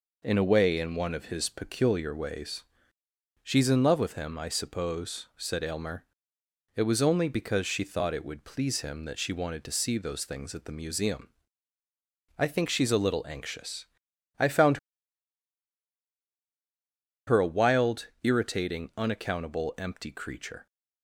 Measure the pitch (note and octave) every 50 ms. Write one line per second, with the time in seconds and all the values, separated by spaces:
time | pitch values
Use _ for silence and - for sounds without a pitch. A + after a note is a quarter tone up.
0 | _ _ _ _ - - G#2 G2+ F#2+ F#2 G#2+ G#2+ G2 F2+ E2 E2 E2 E2 E2+ E2+
1 | F2 E2+ E2 D2+ - - F2+ E2 - - _ - - - - - B2+ B2 G#2+ F2
2 | D#2 D2+ D2 D2+ D2+ C#2+ D2 D2+ D2 - - - - _ _ _ _ _ _ _
3 | _ _ _ _ _ _ _ _ _ - - C3+ B2+ B2+ C3+ B2+ B2+ D3 - -
4 | A2 F2+ - F2+ D#2+ D#2+ D#2+ D#2+ D#2+ E2+ - - - D2+ - F2+ F2 E2+ E2 E2
5 | E2+ - - - - _ _ - - - F#2 E2+ D#2+ E2 D#2+ D#2+ E2 D#2+ E2 F#2+
6 | _ _ _ _ _ _ _ _ _ _ _ _ _ _ _ - A2 A2 A#2 G#2+
7 | C#3 D3+ E3+ F3 E3+ D#3 B2+ A2+ - - G#2+ G2 F2+ - - - F#2+ - - F2
8 | F2 E2+ D#2+ C#2+ - C#2 D#2 D#2 _ - - - C#3 C3+ B2 - - C#2+ C#2+ D#2
9 | D#2 D#2 - - - - F#2 E2+ F2+ E2+ E2 D#2 - - - - - - A#2 A2
10 | F#2 D#2 C#2+ C#2+ - - C#2+ C2+ C#2 C#2+ - D#2+ _ - D#2 D#2 D#2+ D#2 - -
11 | G2+ G#2+ F2 C#2 - _ _ _ _ _ _ _ _ _ _ _ _ _ _ _
12 | _ _ _ _ _ _ _ - D3 D3+ D3+ F3+ E3+ - - - C#3 A2+ A#2 G#2
13 | G2 G2 F2 D#2+ - D2+ D#2 C#2 - - - - - - - - - _ _ _
14 | _ _ _ _ _ _ _ - C3+ C#3+ - - D#3 D3 C#3+ - _ _ _ _
15 | _ _ _ _ _ _ _ _ _ _ _ _ _ _ _ _ _ _ _ _
16 | _ _ _ _ _ _ _ _ _ _ _ _ _ _ _ _ _ _ _ _
17 | _ _ _ _ _ - B2 G#2 F#2 E2+ D#2+ G2 A2+ A#2+ B2+ B2+ B2 A#2+ A#2 -
18 | - - _ _ - A#2+ B2 A#2+ A2 - - G2 F2+ F2 E2+ E2 E2 D#2+ _ -
19 | A2+ A2 G#2+ - - - F2+ E2+ E2 D#2 D2+ E2 D#2+ D#2 - - F#2+ F#2 F#2 -
20 | - D2+ C#2 - - - B1+ - - - - - - _ _ _ _ _ _ _